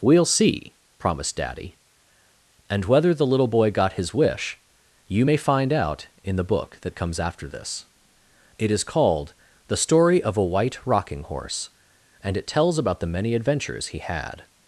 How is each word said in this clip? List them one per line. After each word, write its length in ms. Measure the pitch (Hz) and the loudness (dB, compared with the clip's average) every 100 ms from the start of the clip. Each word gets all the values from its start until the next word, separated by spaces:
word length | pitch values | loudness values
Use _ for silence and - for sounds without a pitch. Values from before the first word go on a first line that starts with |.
"We'll 240 | 113 170 | 6 6
see," 480 | 165 - 214 - - _ _ _ | 6 4 2 2 -10 _ _ _
promised 380 | 92 76 71 | -2 -2 -6
Daddy. 420 | - 65 64 92 _ _ _ _ _ _ _ _ _ _ | -6 -8 -8 -14 _ _ _ _ _ _ _ _ _ _
And 160 | 101 | -2
whether 280 | 92 135 175 | 2 4 4
the 120 | 151 | 2
little 220 | 135 131 123 | 2 2 2
boy 240 | 113 110 | 4 2
got 220 | 98 95 | 2 -2
his 200 | - 87 | -2 -4
wish 460 | 123 151 - - - _ _ _ _ _ | 0 0 0 -10 -12 _ _ _ _ _
you 180 | 95 | 0
may 140 | 135 151 | 2 2
find 360 | - 135 135 | 2 0 2
out 340 | 151 80 73 - _ | 0 -2 -4 -12 _
in 120 | - | -4
the 80 | 92 | -2
book 340 | 90 104 - - | 0 -2 -2 -10
that 140 | 90 | -12
comes 240 | - 87 82 | -6 -6 -4
after 300 | 85 - 69 | -6 -6 -14
this. 380 | - - - - _ _ _ _ _ _ - | -12 -12 -12 -14 _ _ _ _ _ _ -4
It 100 | 110 | 0
is 120 | 107 | 0
called 500 | - 160 120 78 71 - _ _ - | 0 2 2 2 -4 -16 _ _ -6
"The 100 | - | -4
Story 440 | - 160 170 180 | 2 4 4 4
of 160 | - 104 | 2 0
a 80 | |
White 400 | 92 92 123 - | 0 0 -2 -4
Rocking 380 | - 107 - - | 0 0 0 -12
Horse," 480 | 82 71 - - - _ _ _ _ _ | -8 -10 -8 -12 -12 _ _ _ _ _
and 140 | 101 101 | -4 -4
it 100 | - | -2
tells 300 | 156 170 160 | 2 2 2
about 220 | 110 87 | 0 -2
the 80 | 85 | -2
many 260 | 85 110 | -2 0
adventures 540 | 117 117 147 - 55 - | 0 0 -2 -4 -8 -8
he 120 | - | -10
had. 440 | - 90 - - - _ | -6 -6 -6 -12 -20 _